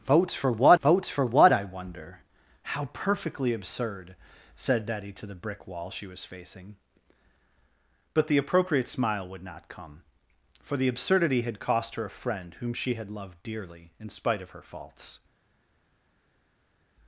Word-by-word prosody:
"Votes 165 +7 +5
for 135 - +1
what 130 +9 +9
votes 170 +7 +4
for 140 - 0
what, 130 +9 +8
I 100 - +3
wonder? 90 -2 -12 0.4
How 145 - -4
perfectly 165 -10 -1
absurd!" 100 -3 -6 0.4
said 115 -5 0
Betty 105 -2 -6
to 105 - -10
the 100 - -11
brick 100 +3 -9
wall 90 0 -8
she 100 - -8
was 90 0 -9
facing. 90 +2 -13 1.4
But 155 -1 +3
the 150 -2 +3
appropriate 145 -2 +2
smile 105 -7 -1
would 95 -1 -13
not 85 -3 -14
come, 80 -2 -15 0.6
for 145 - -4
the 130 0 +1
absurdity 130 +1 +3
had 115 -4 -6
cost 115 0 -1
her 115 - -4
a 100 - -9
friend 95 -10 -6
whom 120 0 -4
she 125 +1 -2
had 110 -2 -9
loved 95 -5 -11
dearly 85 -7 -10
in 110 -1 -11
spite - - -1
of - - -13
her - - -16
faults. - - -11
110 Hz, 160 wpm, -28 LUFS, 95-130 Hz, 1.4 s, what